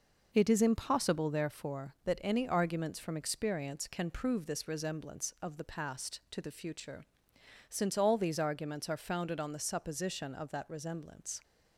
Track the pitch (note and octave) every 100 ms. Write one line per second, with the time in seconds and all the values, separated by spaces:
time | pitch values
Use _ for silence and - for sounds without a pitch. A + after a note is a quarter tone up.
0 | _ _ _ A3 G3+ A3 A3+ A3 - C4+
1 | - D#3+ D#3 D3+ D3 - D3 C#3 C3+ -
2 | - F3 G3 A3+ B3+ F3 E3+ E3 D#3+ -
3 | - D#3+ - - G#3+ F3+ C#3 C#3+ - -
4 | F3 - B3+ A#3+ D#3 C#3+ - D#3 D#3 D#3
5 | C#3+ - - - F3 D3+ D#3 - D3 C3
6 | - - _ - D3+ - E3+ D#3 - C#3
7 | - _ _ _ - - - - G3+ G3+
8 | G3+ A3+ F3+ D#3 D3+ D3 D3 D3 D#3+ D#3
9 | - F3 E3+ D#3+ D3+ D3 - F3 E3 D3
10 | F#3 - C#3 B2+ D#3 C#3+ - D#3+ D#3+ E3+
11 | D3 - - - _ _ _